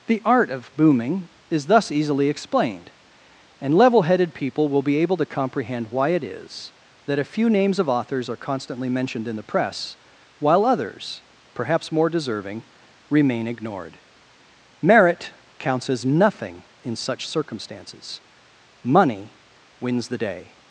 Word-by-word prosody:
The 225 Hz, -3 st, +1 dB
art 240 Hz, 0 st, +5 dB
of 130 Hz, 0 st, -10 dB
'booming' 155 Hz, +4 st, +2 dB, 0.2 s
is 155 Hz, -4 st, -2 dB
thus 220 Hz, -2 st, +5 dB
easily 150 Hz, -2 st, +1 dB
explained, 145 Hz, -, -2 dB, 0.7 s
and 140 Hz, +3 st, 0 dB
level 240 Hz, 0 st, +7 dB
headed 180 Hz, -1 st, +2 dB
people 150 Hz, +2 st, -2 dB
will 140 Hz, 0 st, +2 dB
be 145 Hz, +1 st, 0 dB
able 175 Hz, +4 st, +1 dB
to 150 Hz, -, 0 dB
comprehend 130 Hz, -5 st, -5 dB
why 135 Hz, +3 st, 0 dB
it 175 Hz, 0 st, 0 dB
is -, -, -12 dB, 0.3 s
that 145 Hz, 0 st, -1 dB
a -, -, +1 dB
few 225 Hz, -, -1 dB
names 195 Hz, -2 st, +2 dB
of 195 Hz, -7 st, 0 dB
authors 125 Hz, +1 st, -2 dB
are 120 Hz, -, -6 dB
constantly 135 Hz, -1 st, -6 dB
mentioned 130 Hz, -2 st, -4 dB
in 115 Hz, -, -6 dB
the 105 Hz, -, -9 dB
press, -, -, -4 dB, 0.4 s
while -, -, +4 dB
others, -, -, -2 dB, 0.3 s
perhaps 165 Hz, +1 st, -2 dB
more 160 Hz, +1 st, +2 dB
deserving, 115 Hz, -, -5 dB, 0.5 s
remain 135 Hz, -6 st, +2 dB
ignored. 110 Hz, -4 st, -10 dB, 0.8 s
Merit -, -, +5 dB, 0.3 s
counts 130 Hz, 0 st, -3 dB
as 130 Hz, -2 st, -2 dB
nothing 140 Hz, -, +1 dB, 0.2 s
in -, -, -6 dB
such -, -, -5 dB
circumstances, -, -, -8 dB, 0.6 s
money -, -, +3 dB, 0.4 s
wins 125 Hz, -2 st, -3 dB
the 125 Hz, -1 st, -6 dB
day. -, -, -8 dB
140 Hz, 145 wpm, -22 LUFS, 125-165 Hz, 0.8 s, level